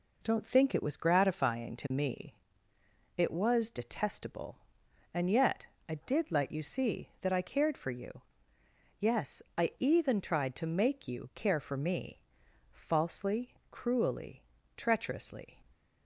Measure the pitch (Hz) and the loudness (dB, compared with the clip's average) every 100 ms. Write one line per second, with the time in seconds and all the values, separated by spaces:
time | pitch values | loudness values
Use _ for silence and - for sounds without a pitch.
0 | _ _ - 226 - 262 269 156 147 - | _ _ -2 -2 4 4 4 0 -2 -2
1 | 165 180 196 - 127 117 117 113 - 131 | 4 4 4 2 0 0 -6 -8 -4 -2
2 | 147 - - _ _ _ _ _ _ _ | -2 -4 -12 _ _ _ _ _ _ _
3 | _ - 175 165 214 240 226 - - - | _ -2 0 2 2 2 0 -4 -6 -2
4 | 208 - - - - - _ _ _ _ | -2 -2 -4 -8 -10 -12 _ _ _ _
5 | _ 175 180 226 262 - - _ - 160 | _ -2 2 4 2 0 -10 _ -8 -8
6 | - 294 311 156 143 151 151 - 254 - | 0 0 2 0 0 0 0 2 0 0
7 | - _ 185 185 180 277 302 277 - 123 | -8 _ -2 0 0 0 0 0 -6 -6
8 | 117 123 _ _ _ _ _ _ _ _ | -10 -14 _ _ _ _ _ _ _ _
9 | 214 233 - - - - 170 - 269 339 | 0 0 -2 -4 -4 -2 -2 0 2 4
10 | 302 214 - 160 135 - 160 170 240 277 | 4 0 0 0 0 -2 -2 2 2 0
11 | - 123 - - 214 156 - 135 156 165 | -8 -8 -10 -4 0 0 -2 -2 -2 -2
12 | - - _ _ _ _ _ - - 160 | -6 -14 _ _ _ _ _ -20 0 0
13 | 170 - 196 220 247 _ _ - 240 247 | 2 -2 0 -2 -4 _ _ -6 0 2
14 | 160 120 - - _ _ _ - - 226 | 2 0 -8 -14 _ _ _ -6 0 0
15 | - - - - - - - _ _ _ | 0 -2 -2 -4 -14 -20 -20 _ _ _